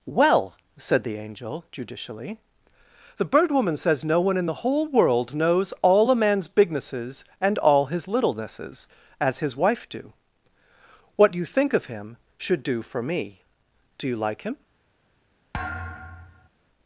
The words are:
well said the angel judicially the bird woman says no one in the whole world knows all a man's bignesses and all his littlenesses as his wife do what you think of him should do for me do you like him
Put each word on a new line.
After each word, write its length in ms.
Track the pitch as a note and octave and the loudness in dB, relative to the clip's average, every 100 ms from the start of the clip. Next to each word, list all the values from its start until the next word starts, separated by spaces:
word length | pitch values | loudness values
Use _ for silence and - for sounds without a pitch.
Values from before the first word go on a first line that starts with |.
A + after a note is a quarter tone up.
| - | -4
well 500 | D3 D4+ G#3 F#2+ _ _ - | 4 6 4 0 _ _ -12
said 260 | - C3+ | 0 0
the 140 | A#2 G#2 | 0 -8
angel 480 | G#2+ G#2+ A2 D#3 _ | -10 -10 -10 -10 _
judicially 720 | - A2+ A#2 - A2 C3+ A3 _ _ _ _ _ _ - - | -14 -12 -12 -12 -12 -12 -14 _ _ _ _ _ _ -20 -6
the 80 | F3 | 2
bird 260 | C4 E4+ | 2 4
woman 240 | C#4+ G3+ D3+ | 2 0 0
says 280 | F3+ D3 | 0 0
no 180 | D#3 E3 | 2 2
one 160 | F#3+ F#3 | 2 0
in 100 | E3+ | -2
the 160 | D3+ | -2
whole 240 | B3 C#4+ D#4 | 0 0 2
world 480 | C4 D#3+ A#2+ B2 | 4 4 4 0
knows 380 | D3+ D#3+ F3+ F#3+ - | 0 2 2 0 0
all 280 | F#3 G3 A#3 | 4 6 4
a 40 | B3 | 4
man's 300 | G#3+ G3+ E3+ | 2 0 0
bignesses 800 | - G3 D3 - B2+ A#2+ C3+ - _ | 2 4 2 -4 -8 -8 -10 -16 _
and 160 | G3 G#3 | -2 0
all 280 | D#3 C#3+ C3 | 4 4 2
his 220 | E3+ F#3 | -4 -2
littlenesses 760 | A3+ G3 A2 A2 - - B2+ - _ _ _ | -2 0 -2 -10 -12 -14 -14 -20 _ _ _
as 200 | C#3+ B2 | -2 0
his 160 | D3 B2+ | -6 0
wife 340 | F3+ A#3 - | 0 0 -8
do 220 | - - _ _ _ _ _ _ _ _ - _ - | -14 -14 _ _ _ _ _ _ _ _ -20 _ 4
what 180 | G3+ | 4
you 120 | F3 E3+ | 4 -2
think 280 | - C4+ | 0 2
of 120 | - - | 0 -2
him 320 | A2 G#2 A#2 _ _ | -12 -12 -18 _ _
should 240 | - E3+ | -2 -2
do 220 | B2 A#2 | 0 -4
for 180 | G#2+ A#2+ | -4 -6
me 360 | A#2+ F3 G2+ G2 _ _ _ _ _ - | -4 -4 -6 -14 _ _ _ _ _ -8
do 80 | C#3 | -6
you 80 | A#2 | -2
like 260 | G#2+ A2 | -4 -4
him 160 | G#3 C#4+ _ _ _ _ _ _ _ _ _ - F2+ E2+ F2 - E2+ - - _ _ _ _ _ | -8 -10 _ _ _ _ _ _ _ _ _ -10 -8 -10 -12 -14 -18 -20 -20 _ _ _ _ _